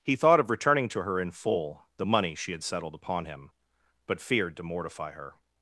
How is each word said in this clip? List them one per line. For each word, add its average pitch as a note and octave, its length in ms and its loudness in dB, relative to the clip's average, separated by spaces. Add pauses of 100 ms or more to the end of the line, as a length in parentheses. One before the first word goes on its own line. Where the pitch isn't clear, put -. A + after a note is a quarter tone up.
He C#3 120 2
thought D#3+ 240 8
of A2+ 100 2
returning C3 400 4
to G2 140 -2
her F#2 160 0
in F2+ 120 -2
full E2+ 520 -2 (140)
the G2 80 -4
money G2 300 2
she - 180 -8
had E2 120 -8
settled E2+ 300 -6
upon F2 320 -6
him, C#2+ 260 -12 (560)
but F#2 160 -2
feared F#2 360 0
to F2 60 -12
mortify E2 480 -8
her. D2 220 -14 (280)